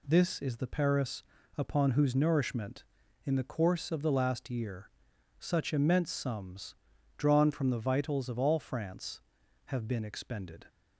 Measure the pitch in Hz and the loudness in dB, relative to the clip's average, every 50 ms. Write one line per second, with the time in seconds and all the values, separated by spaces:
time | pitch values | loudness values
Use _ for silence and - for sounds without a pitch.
0 | _ 139 151 175 180 - - - 147 135 117 - 131 - - - 147 143 143 143 | _ 4 4 4 4 4 0 -4 -4 -4 -4 -4 -6 -6 -2 0 2 2 2 2
1 | 135 - - - _ _ _ _ _ _ - - 139 - - 147 139 135 117 139 | 0 -2 -6 -12 _ _ _ _ _ _ -6 -6 -6 -2 0 2 2 4 4 4
2 | 147 131 120 131 147 165 165 151 123 - - 117 107 101 - - - _ _ _ | 2 4 2 2 2 4 2 2 0 0 -4 -4 -6 -6 -10 -14 -18 _ _ _
3 | _ _ _ _ _ 139 135 131 127 - - - 160 175 180 165 - - 170 143 | _ _ _ _ _ 0 0 0 -2 -4 0 2 4 4 4 0 -2 -6 -6 -2
4 | 143 156 139 131 127 127 127 - _ - 123 120 113 104 95 90 95 - _ _ | 0 0 2 2 2 0 0 -4 _ -6 -6 -4 -4 -6 -8 -12 -14 -18 _ _
5 | _ _ _ _ _ _ _ - - - - 165 - - 160 143 143 156 175 185 | _ _ _ _ _ _ _ -18 -6 0 0 0 0 0 0 2 4 4 4 2
6 | 170 - - - - 127 117 104 95 92 90 98 - - - _ _ _ _ _ | 2 -2 -6 -6 -6 -6 -6 -6 -8 -10 -12 -12 -14 -16 -18 _ _ _ _ _
7 | _ _ _ - - 147 147 147 151 151 147 - 135 131 123 113 110 131 131 139 | _ _ _ 0 2 4 6 6 6 4 2 2 0 0 0 0 0 0 0 0
8 | 143 - 147 139 127 127 120 120 131 147 160 151 - - 139 120 104 95 92 - | 0 -2 -2 -2 -2 -4 -2 0 2 2 2 0 -2 -4 -6 -4 -4 -6 -10 -12
9 | - - - - _ _ _ _ _ _ _ _ _ - 139 127 110 110 127 117 | -12 -12 -14 -14 _ _ _ _ _ _ _ _ _ -6 -4 -4 -2 -2 -2 -2
10 | 110 107 - - - _ 120 104 95 85 82 82 - - _ _ _ _ _ | -4 -6 -8 -12 -10 _ -8 -8 -8 -8 -12 -16 -18 -20 _ _ _ _ _